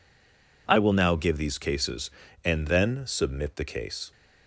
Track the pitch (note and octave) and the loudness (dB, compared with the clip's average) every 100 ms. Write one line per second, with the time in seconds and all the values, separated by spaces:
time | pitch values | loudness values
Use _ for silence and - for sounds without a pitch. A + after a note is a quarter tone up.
0 | _ _ _ _ _ _ - G#2+ G#2 G2 | _ _ _ _ _ _ 2 4 6 4
1 | F2 E2+ E2+ D2+ D2+ - - C#2+ - A1+ | 4 2 0 0 -2 -4 -4 -4 -4 -6
2 | - - - - F2 D#2+ D2+ F2 G#2+ C3 | -12 -16 -20 -6 -2 0 2 2 2 -2
3 | C3 - C#2 C2+ C#2+ - - - G#1 - | -6 -2 -2 -2 -6 -6 -6 -6 -8 -12
4 | - _ _ _ | -14 _ _ _